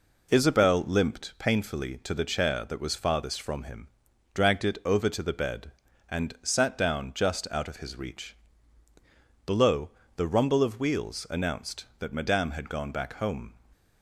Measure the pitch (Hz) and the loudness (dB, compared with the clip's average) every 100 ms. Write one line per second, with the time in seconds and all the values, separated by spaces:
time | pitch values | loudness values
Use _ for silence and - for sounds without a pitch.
0 | _ _ _ 131 147 110 95 90 - 98 | _ _ _ 4 6 6 6 6 4 2
1 | 87 - - _ - 110 - 76 65 64 | 2 -2 -16 _ 0 0 -2 -6 -6 -8
2 | - 82 80 - 87 64 57 76 76 - | -6 -4 -2 2 0 0 -6 -6 -4 -2
3 | 87 78 73 - - 73 69 57 - _ | 0 0 -2 -8 -6 -6 -8 -14 -16 _
4 | _ _ _ - 98 98 101 - 87 104 | _ _ _ 4 4 4 0 -2 2 2
5 | 107 - 85 78 69 57 - _ _ _ | 2 -2 -4 -2 -4 -4 -12 _ _ _
6 | _ 85 82 - - - 127 - 90 73 | _ -4 -4 -6 -4 0 0 2 0 0
7 | 67 - 95 87 - 76 76 76 64 65 | -6 0 0 0 -6 -6 -6 -10 -12 -10
8 | 65 - - - _ _ _ _ _ _ | -12 -12 -16 -18 _ _ _ _ _ _
9 | _ _ _ _ - 101 123 73 73 _ | _ _ _ _ -2 4 4 4 -4 _
10 | _ - 85 104 135 139 131 113 143 120 | _ -4 2 2 4 4 2 0 -2 -2
11 | 55 - - 87 90 65 - - - _ | -4 -10 -6 -2 -2 -4 -8 -14 -16 _
12 | 80 78 78 98 85 69 73 78 71 71 | -6 -4 0 0 0 -4 -6 -6 -6 -6
13 | 65 - 107 71 57 _ _ _ _ _ | -8 -4 -4 -4 -10 _ _ _ _ _